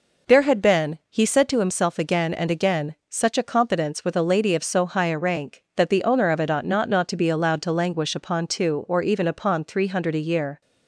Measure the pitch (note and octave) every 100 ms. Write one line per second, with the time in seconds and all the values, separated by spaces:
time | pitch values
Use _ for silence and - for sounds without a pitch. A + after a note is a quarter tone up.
0 | _ _ - C4 C#4 A#3+ G#3 F3 D#3 D#3+
1 | _ - A3 C4+ C#4 B3 F#3 - F3 -
2 | D#3 F3 E3 - E3+ E3 F#3+ E3+ D3 -
3 | _ - A3+ B3+ A#3 A#3 A#3+ E3+ D3+ D#3
4 | F3+ F3 E3 F#3+ G#3+ E3 - F#3 F3+ G3
5 | F3 D#3 F3+ E3 C#3 - _ - E3+ G3
6 | - C4 F#3 D#3+ D#3 D3+ - G3 - F#3+
7 | E3+ F3 E3 D#3 E3 D#3+ E3+ E3 F3 E3
8 | D3+ F3+ - C3+ C3+ - F3 D3 - F3
9 | - G3+ E3+ D#3+ G#3 E3 D#3 G3 G3 F#3
10 | E3 D#3 D#3 E3 C#3+ C#3+ _ _